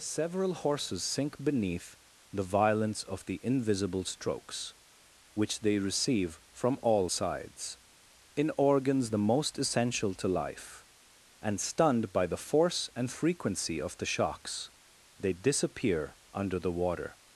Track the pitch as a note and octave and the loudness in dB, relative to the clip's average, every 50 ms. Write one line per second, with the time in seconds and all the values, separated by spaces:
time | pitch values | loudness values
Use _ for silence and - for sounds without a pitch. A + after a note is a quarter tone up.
0 | - - - - D#3 E3+ F3 F#3+ F#3+ F#3+ F3 - - D3 C#3+ C#3 - - G#2 F2 | -8 -6 -4 -2 -2 -2 0 0 0 0 0 0 0 0 0 0 -2 -4 -4 -4
1 | - - - - C3+ D3 - - C3+ D3 D3 B2 G2+ F#2 E2+ E2+ - - - - | -2 -2 -2 -2 -2 -2 -4 -2 0 0 2 2 0 0 -2 -4 -6 -10 -20 -20
2 | - - - - - - - G2+ F#2+ F2+ G2+ G2+ G#2 G#2+ G#2+ G#2+ A2 G#2+ G#2 - | -20 -20 -20 -20 -18 -8 -4 -4 -2 2 4 4 6 6 4 4 0 0 -2 -6
3 | - - F#2+ F#2 - - F#2+ F2+ - A2+ C3 C3+ A#2 G#2+ G#2 F#2+ G2+ F#2 F2 F#2+ | -6 -8 -8 -8 -6 -8 -8 -4 -2 0 0 2 2 2 2 2 0 0 0 -2
4 | F2+ - - - - - C#2+ A#1 - - - - - - - - - - - - | -2 -4 -8 -6 -4 -4 -4 -4 -6 -10 -10 -10 -10 -10 -14 -18 -20 -20 -20 -20
5 | - - - - - - - G#2 G#2+ - - - - G#2 G#2 G2+ G2 G2 F#2+ - | -20 -20 -20 -20 -20 -8 -2 -2 0 0 -2 0 2 2 2 2 0 0 0 0
6 | - - C3 G2+ F#2 E2+ D#2+ - - - - - - B2 C3+ C3+ - A#2 A2 G#2 | 0 2 2 2 0 -2 -4 -12 -20 -20 -8 -2 0 0 0 2 2 4 4 4
7 | F#2 E2+ - - G2+ F2 D#2+ C#2 - - - - - - - - - - - - | 4 2 0 -2 -2 -2 -2 -4 -8 -12 -12 -12 -12 -12 -12 -16 -20 -20 -20 -20
8 | - - - - - - - D3 D3+ D#3 - - C#3+ C#3 C#3+ C#3 C3 C3+ C#3 C3+ | -20 -20 -20 -20 -20 -6 -2 0 0 0 2 4 6 6 6 6 4 4 2 2
9 | B2 A2 A2 G#2 G#2 G#2 A#2 D3 D3+ - - - C#3 - - B2+ A#2 B2 A#2+ - | 2 2 2 2 4 4 4 2 2 -2 -2 -2 -4 0 2 2 2 2 0 0
10 | - G2+ F#2 - - G2 F2+ E2 D2+ C#2 - - - - - - - - - - | -2 -2 -2 0 0 0 0 0 -2 -4 -8 -10 -14 -16 -18 -20 -20 -20 -20 -20
11 | - - - - - - - - - G#2+ G2+ F#2+ - - - - E3 D#3 B2 A#2 | -20 -20 -20 -20 -20 -20 -20 -6 -4 -2 -2 -2 -4 -4 2 4 4 4 4 2
12 | A2 G#2 - G2 F#2 E2+ F2+ - - - - D3+ E3 F3 - - - - - A#2 | 0 0 2 0 2 2 0 -6 -4 2 4 4 4 4 0 -4 -6 -6 -6 -6
13 | B2+ A#2+ - - - D#3+ F3+ - - A#2+ F#2+ - - - E2+ D2+ C#2+ F2+ - - | -6 -4 -4 0 0 0 0 0 -2 -4 -2 -2 -4 -4 -4 -4 -4 -6 -6 -6
14 | G2+ - - - G#2+ D#2 C#2 - - - - - - - - - - - - - | -4 -4 0 0 0 0 -2 -6 -10 -10 -10 -10 -10 -12 -16 -20 -20 -20 -20 -20
15 | - - - - - F#2+ F2+ E2+ G2 C#3 C#3+ - - D3+ - - - A2 F2 D#2 | -20 -20 -12 -4 -2 -2 -2 2 2 2 2 2 0 -2 -2 0 0 2 2 2
16 | D2 C#2+ - - - - - F#2+ G2+ F#2+ F#2 F2+ F2 F#2 E2+ E2+ F2+ F2+ E2+ D2+ | 0 -4 -10 -20 -20 -8 -4 -2 -2 0 -2 0 0 0 0 2 0 0 0 -2
17 | D2 - - - - - - | -4 -10 -10 -14 -20 -20 -20